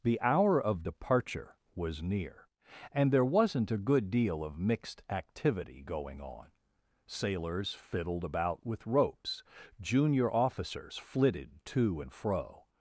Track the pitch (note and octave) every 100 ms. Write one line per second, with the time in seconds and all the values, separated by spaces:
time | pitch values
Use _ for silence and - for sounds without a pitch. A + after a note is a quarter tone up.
0 | A#2+ A2+ A#2+ D3+ G3+ D#3 G#2+ F#2+ E2+ -
1 | - B2+ - - - _ _ - E2+ D#2
2 | E2+ G2+ D2+ - - _ _ - - C#3+
3 | C#3 C3+ B2+ F3+ A3 C3 G#2+ A2 G2+ C#3
4 | G2 A#2+ A2+ D#2+ D#2 D#2 G2 A#2 - -
5 | - F#2 - - D#3 G2 - C2+ C2+ D#2
6 | C#2+ C#2 C#2 A#1 - _ _ _ _ _
7 | _ - G#2+ F#2 E2 F2+ G2+ - - F#2
8 | E2+ F2 E2+ D#2+ F2 E2+ A#2+ A2 A2 C3
9 | F#2+ - - - - - - - F#2+ B2
10 | D3+ C#3 A#2+ A2+ B2+ - F2 C#2+ - -
11 | - C3 C3+ F2+ C2 - - C3 A2+ E2
12 | C#2 - G#2+ F#2 - - _ _